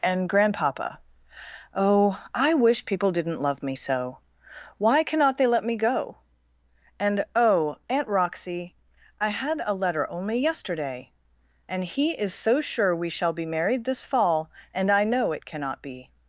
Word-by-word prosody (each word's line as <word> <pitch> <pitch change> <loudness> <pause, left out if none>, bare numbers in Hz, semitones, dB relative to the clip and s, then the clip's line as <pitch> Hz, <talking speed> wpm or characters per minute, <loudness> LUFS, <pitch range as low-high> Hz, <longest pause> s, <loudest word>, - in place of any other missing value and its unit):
and 185 0 +1
grandpapa, 205 +2 +1 0.8
oh, 200 0 +3
I 285 +5 +3
wish 235 -6 +4
people 195 -1 0
didn't 170 -2 -3
love 140 -1 -1
me 135 -1 -4
so! 130 -1 -1 0.6
Why 235 +10 +4
cannot 285 -4 +2
they 265 - +4
let 235 -2 +2
me 230 0 -2
go? 225 +3 -1 0.8
And 205 0 0
oh, 175 -11 +3
Aunt 275 +1 0
Roxy, 180 -2 -2 0.4
I 215 0 +1
had 285 +9 -3
a 205 - 0
letter 180 -6 -2
only 200 +7 -4
yesterday, 170 - -2 0.6
and 185 0 -4
he 280 - -1
is 205 - 0
so 245 +7 +5
sure 200 - +1
we 170 0 -4
shall 170 0 -1
be 165 0 -6
married 165 +10 -1
this 260 0 0
fall, 170 - +1 0.2
and 190 +2 0
I 200 0 +5
know 245 -2 0
it 155 - -7
cannot 140 -4 -7
be." 130 -2 -13
195 Hz, 160 wpm, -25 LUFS, 170-235 Hz, 0.8 s, so